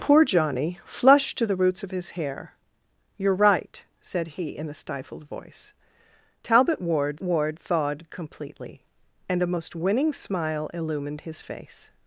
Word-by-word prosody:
Poor 300 +2 +7
Johnny 155 - +1
flushed 275 +2 +5
to 230 - +2
the 200 -3 0
roots 185 +2 +1
of 195 - -7
his 180 -2 -5
hair. 150 -6 -6 0.6
"You're 195 -1 +2
right," 205 -1 +3 0.2
said 170 -3 -4
he 160 0 -7
in 155 - -5
a 145 - -8
stifled 140 0 -9
voice. - - -12 0.7
Talbot 255 +8 +4
Ward 150 -4 -1
Ward 155 -4 0
thawed 160 -2 -2
completely, 165 -4 -11 0.5
and 180 -1 0
a 180 0 +1
most 170 0 -4
winning 225 - +1
smile 155 - -3
illumined 150 -3 -4
his 160 -1 -8
face. - - -13
170 Hz, 150 wpm, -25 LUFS, 155-195 Hz, 0.7 s, Poor